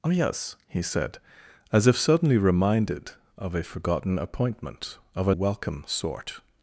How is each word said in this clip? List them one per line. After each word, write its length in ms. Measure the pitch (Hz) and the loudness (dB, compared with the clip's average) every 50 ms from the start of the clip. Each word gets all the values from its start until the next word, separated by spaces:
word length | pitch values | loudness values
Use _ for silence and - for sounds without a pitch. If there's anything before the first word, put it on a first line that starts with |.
| - | 0
"Oh, 60 | 156 | 0
yes," 460 | 180 180 156 - - - - - - _ _ | 0 2 0 0 -2 -4 -10 -12 -14 _ _
he 140 | _ - 90 | _ -4 -4
said, 380 | 85 - - - - - - - _ - - - - - - _ _ _ | -4 -2 -2 -2 -2 -2 -6 -14 _ -20 -20 -20 -20 -20 -20 _ _ _
as 160 | - 107 104 | 2 6 6
if 100 | 123 123 | 6 4
suddenly 400 | - - - 156 165 170 151 127 | 4 4 2 4 4 4 4 4
reminded 720 | 110 98 95 90 87 95 101 110 113 107 95 82 - - - - - _ _ _ | 6 6 4 4 4 4 4 4 2 2 0 -4 -8 -8 -16 -20 -20 _ _ _
of 160 | - 98 90 87 | -10 -8 -4 -4
a 80 | 85 82 | -4 -4
forgotten 540 | - - - - 87 87 76 - 95 92 | -4 -10 -6 -2 -2 -2 -2 0 -2 -2
appointment 800 | 90 90 - - - 123 123 110 - - 76 - - - - - - _ _ _ | -2 -4 -6 -2 -2 -2 -2 -2 -6 -10 -12 -12 -12 -14 -14 -14 -18 _ _ _
of 120 | 92 92 | -2 2
a 80 | 98 | 2
welcome 540 | 95 85 98 101 101 - - - 78 71 71 | 2 2 2 -2 -2 -2 -6 -6 -6 -8 -8
sort. 540 | - - - - 82 67 - - - - - _ _ _ _ | -8 -8 -6 -4 -6 -6 -8 -12 -14 -14 -16 _ _ _ _